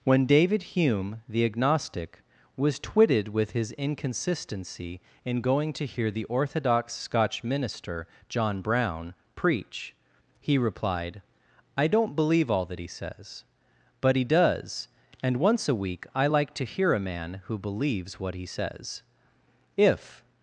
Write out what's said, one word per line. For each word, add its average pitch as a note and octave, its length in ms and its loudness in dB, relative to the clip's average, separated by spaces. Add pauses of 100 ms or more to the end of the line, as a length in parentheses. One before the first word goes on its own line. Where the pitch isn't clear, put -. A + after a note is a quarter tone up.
When C3 220 6
David E3+ 380 4
Hume, A2 540 0 (120)
the A2+ 160 2
agnostic, A#2 760 -2 (340)
was C#3 220 0
twitted D3 480 4
with G#2+ 240 0
his A2+ 220 -2
inconsistency A#2+ 1300 -6 (240)
in B2 180 0
going C#3+ 320 0
to D3+ 120 -4
hear A2+ 240 -2
the G#2 160 -2
orthodox B2+ 680 0
Scotch - 500 0
minister, A#2 640 -4 (200)
John G#2+ 340 -2
Brown, F2+ 520 -2 (220)
preach, - 600 -2 (440)
he C#3+ 180 0
replied, G2 640 -2 (540)
"I C#3+ 100 2
don't G#3 300 2
believe D#3 340 4
all F#2+ 160 2
that F2 140 -8
he F2 80 -8
says, - 560 -12 (560)
but C3 160 4
he C3 80 2
does, A#2+ 640 2 (340)
and B2+ 140 2
once G3+ 320 2
a C3 80 2
week F#2+ 380 -4
I C#3 140 2
like D3 280 2
to C3+ 100 -4
hear F3+ 300 2
a G#2 60 2
man F2+ 460 -6
who A2 120 -4
believes G2+ 640 -4
what F#2 140 -4
he F2+ 120 -8
says." - 560 -8 (720)
If - 480 2 (180)